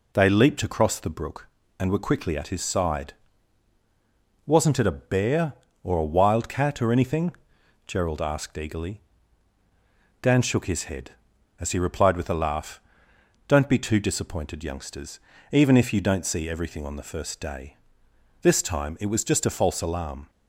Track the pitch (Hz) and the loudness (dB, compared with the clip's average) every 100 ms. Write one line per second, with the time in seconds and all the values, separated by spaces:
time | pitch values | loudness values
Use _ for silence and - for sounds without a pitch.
0 | _ - 95 101 143 143 - - 110 - | _ 4 6 6 4 4 -8 0 0 0
1 | 92 80 76 - - _ _ _ 92 98 | -8 -8 -10 -10 -20 _ _ _ -2 0
2 | - 143 - 73 - 92 - 101 90 73 | 0 -2 0 -6 -6 -8 -4 0 0 -2
3 | 69 - _ _ _ _ _ _ _ _ | -8 -18 _ _ _ _ _ _ _ _
4 | _ _ _ _ - 156 156 135 107 73 | _ _ _ _ 2 4 4 2 0 -2
5 | _ 95 107 156 160 - _ _ 95 87 | _ -2 0 0 -2 -6 _ _ -2 -2
6 | 78 82 101 113 - - 143 - 113 120 | 2 4 4 4 -2 -2 -2 0 2 2
7 | 123 156 170 - _ _ _ _ - 98 | 2 0 -2 -6 _ _ _ _ -6 -2
8 | 85 78 78 76 - 80 78 82 82 107 | -2 -2 -4 -4 -8 -8 -8 -6 -8 -10
9 | _ _ _ _ _ _ _ _ _ _ | _ _ _ _ _ _ _ _ _ _
10 | _ _ 127 127 120 110 - 82 - 69 | _ _ 2 4 2 -2 -2 -6 -6 -12
11 | 65 _ _ _ _ _ 87 92 87 - | -12 _ _ _ _ _ -4 -2 -2 4
12 | 98 87 85 82 78 73 - - _ _ | 4 4 -2 -2 -2 -4 -8 -20 _ _
13 | _ _ _ _ - 143 135 123 - 107 | _ _ _ _ 2 4 4 0 2 0
14 | 98 - - 85 73 76 78 67 - 76 | 2 -4 -8 -8 -10 -10 -10 -10 -12 -12
15 | 69 - _ - _ 139 143 127 120 104 | -14 -16 _ -20 _ 2 6 6 6 0
16 | 95 95 - 87 80 82 85 82 73 73 | 0 0 -2 -6 -6 -6 -6 -6 -10 -10
17 | - 82 82 - 78 67 67 _ _ _ | -10 -10 -10 -10 -10 -10 -14 _ _ _
18 | _ _ _ _ 175 165 - 73 73 82 | _ _ _ _ 2 2 -2 -4 -6 -6
19 | 104 113 - 156 110 - 92 - 87 87 | -4 -4 -2 0 0 0 0 0 -6 -6
20 | 80 69 73 _ | -8 -10 -16 _